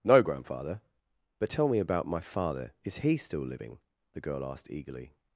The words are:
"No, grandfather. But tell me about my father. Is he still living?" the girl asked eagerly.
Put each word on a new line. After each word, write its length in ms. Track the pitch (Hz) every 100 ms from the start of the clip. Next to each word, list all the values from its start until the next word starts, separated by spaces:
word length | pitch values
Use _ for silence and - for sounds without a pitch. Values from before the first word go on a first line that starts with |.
"No, 200 | 101 131
grandfather. 600 | 87 69 - 65 73 104 _ _ _ _ _ _
But 120 | 107
tell 200 | - 151
me 100 | 113
about 280 | 92 90 73
my 140 | 85
father. 520 | - 101 87 65 60 _
Is 160 | 101 -
he 180 | 147 160
still 280 | - 78
living?" 340 | 65 64 57 60 _ _ _
the 80 | -
girl 240 | 80 69
asked 240 | 67 67 -
eagerly. 460 | 73 67 64 64 _ _